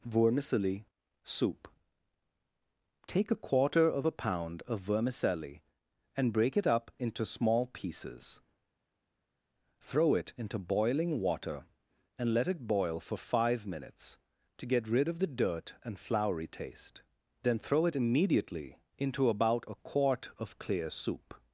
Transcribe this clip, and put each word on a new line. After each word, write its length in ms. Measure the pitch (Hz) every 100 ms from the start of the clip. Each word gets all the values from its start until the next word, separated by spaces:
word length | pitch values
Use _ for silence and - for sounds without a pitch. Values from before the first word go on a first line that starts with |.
VERMICELLI 840 | 123 113 113 127 - 113 98 98 - _ _ _
SOUP. 440 | - - 110 - - _ _ _ _ _ _ _ _ _ _ _ _ _
Take 240 | - 180 214
a 60 |
quarter 520 | - - 131 139 165 165
of 200 | 139
a 80 | 131
pound 500 | - 110 90 85 85
of 140 | - 110
vermicelli 840 | 95 107 120 123 113 85 73 71 _ _ _ _ _
and 160 | - 127
break 240 | 107 120
it 100 | 208
up 240 | 175 117 - _
into 280 | 120 -
small 400 | 110 - 113 117
pieces, 760 | 127 - 90 - 65 62 - - _ _ _ _ _ _ _ _ _ _ _ _ _ _
throw 340 | - 139 165
it 200 | 98 - -
into 220 | 110 107
boiling 600 | 87 101 110 139 170 139
water, 460 | 92 82 90 71 - _ _ _ _ -
and 160 | 120
let 120 | 113 147
it 200 | 175 113
boil 340 | 101 87 80
for 160 | - 104
five 500 | - 117 117 120 104
minutes 520 | 80 67 _ - - _ _ _ -
to 80 | 127
get 200 | 123 110
rid 220 | 120 147
of 140 | 170
the 80 | 175
dirt 460 | 127 104 82 - -
and 120 | - 98
floury 520 | - 110 107 85 82
taste, 540 | - 71 - - - _ _ _ _
then 180 | 123 113
throw 260 | - 151 170
it 80 |
immediately 840 | 143 120 127 185 123 - 85 69 - _ _
into 300 | 139 131 131
about 340 | 104 113 117 -
a 80 | 104
quart 540 | - 147 139 127 - -
of 200 | 113 -
clear 320 | - 95 80
soup. 500 | - - 90 _ - _